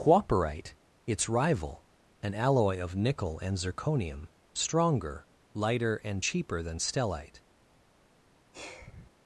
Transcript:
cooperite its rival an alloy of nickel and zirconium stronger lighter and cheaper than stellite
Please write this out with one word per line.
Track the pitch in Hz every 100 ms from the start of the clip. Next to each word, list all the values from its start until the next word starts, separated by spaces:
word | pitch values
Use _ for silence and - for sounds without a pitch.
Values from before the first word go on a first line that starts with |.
cooperite | 147 185 - 104 78 78 - - _ _
its | - 107 -
rival | 117 156 113 76 - _ _ _ _
an | 104
alloy | 98 127 135 101 92
of | 90
nickel | 92 113 143 90 80
and | 92
zirconium | 95 90 - - 151 82 69 78 _ _
stronger | - - 160 170 131 78 71 - _ _
lighter | 104 107 120 117 107
and | 104 101
cheaper | - 180 - 87
than | 82 82
stellite | - 139 113 80 - - _ _ _ _ _ _ _ _ _ _ _ - - - - - - _